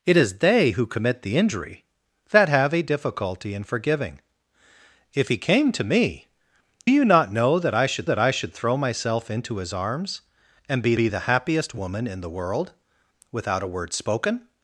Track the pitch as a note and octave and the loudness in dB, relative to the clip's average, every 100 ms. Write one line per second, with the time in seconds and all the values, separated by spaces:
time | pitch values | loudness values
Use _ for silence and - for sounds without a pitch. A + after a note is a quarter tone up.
0 | - F3 A2 F#2 E3+ A#3+ C#3+ G2+ A2+ A2+ | 4 4 4 2 2 4 4 2 -2 0
1 | A#2 B2 G2 B2+ A3 G2 D2+ F2+ _ _ | -2 -2 -2 0 0 -2 -8 -14 _ _
2 | _ _ _ G#3 F3+ C#3+ C#3+ E3+ D3+ D3 | _ _ _ 4 6 4 2 0 -2 -2
3 | B2 - F#2+ F#2 G#2 G2+ G#2 A#2+ D3 D3+ | -2 -4 -6 -4 -8 -8 -6 -4 -2 -2
4 | G#2 C#2+ _ _ _ _ _ _ - _ | -4 -10 _ _ _ _ _ _ -20 _
5 | _ - B2+ A#2+ - G#3+ D4 - G#2+ C#3 | _ -2 0 0 2 4 4 0 0 2
6 | - D2+ _ _ _ _ _ _ - C#4+ | 0 -4 _ _ _ _ _ _ 2 4
7 | B3 E3+ A2+ A2 B2 F3 D#3+ G#2+ C3 - | 6 4 4 0 2 2 2 0 0 -2
8 | E2+ G#2+ B2 C3 - - A#2 C3 C3 A2+ | -2 2 2 0 -8 -4 -2 0 -2 -4
9 | A#2 A#2 - G#2+ - G#2 F2 F#2+ G2 C3+ | -4 -4 -4 -8 -6 -8 -6 -6 -6 -6
10 | F#3+ - _ _ _ _ - C3 A#2+ A#2 | -8 -12 _ _ _ _ -6 -2 2 2
11 | A2+ F#2+ - B2+ E3+ D#3+ - A2+ F#2 G2+ | 2 0 0 0 0 -2 -4 -8 -6 -4
12 | A#2+ F#2+ F2 F2 F2+ A2+ F#3 _ _ _ | -6 -6 -8 -6 -4 -4 -6 _ _ _
13 | _ _ _ A#2 G#2 F#2+ F#2+ F2+ E2+ - | _ _ _ -6 -2 -2 -2 -6 -6 -6
14 | - G#2 G#3 A#3+ _ _ | -2 -2 -2 -4 _ _